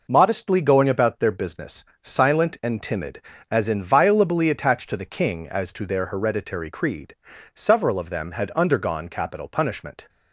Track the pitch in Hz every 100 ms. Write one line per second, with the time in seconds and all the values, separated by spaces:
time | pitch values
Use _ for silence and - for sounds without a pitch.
0 | - 131 196 220 - 185 147 135 135 131
1 | 120 - 113 95 92 - 78 - - _
2 | - - 135 151 165 - 120 110 - 104
3 | 71 - - - - 113 107 104 90 135
4 | 190 214 180 175 160 143 139 123 - 95
5 | 95 - 156 85 80 98 90 - 98 95
6 | 92 98 110 104 - 92 80 - 160 85
7 | - - - - - - - 226 160 95
8 | 82 85 82 87 101 - 175 123 92 80
9 | 87 - 82 76 73 - 147 - - -
10 | - _ _